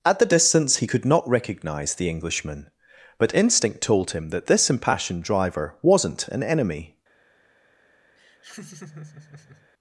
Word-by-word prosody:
At 195 - +3
the 235 - +4
distance 165 - +4
he 120 - -4
could 125 +1 -3
not 150 -1 +2
recognize 85 - -3
the 90 -1 -4
Englishman, 75 -3 -7 0.5
but 115 - 0
instinct 235 +7 +3
told 95 -2 0
him 80 -2 -9
that - - -7
this - - +4
impassioned 85 -3 -3
driver 95 -4 -3
wasn't - - +2
an - - -6
enemy. 75 0 -4
95 Hz, 120 wpm, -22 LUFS, -, 0.5 s, the